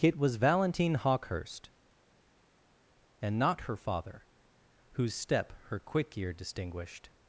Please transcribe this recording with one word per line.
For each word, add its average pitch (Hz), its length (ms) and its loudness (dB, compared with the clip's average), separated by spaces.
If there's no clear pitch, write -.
It 160 160 6
was 139 200 2
Valentine 170 580 4
Hawkehurst, - 720 -2
and 104 160 0
not 151 240 2
her 110 160 -6
father, 98 480 -6
whose 120 200 0
step - 400 -2
her 101 120 -4
quick - 380 -2
ear 92 160 -2
distinguished. 87 800 -10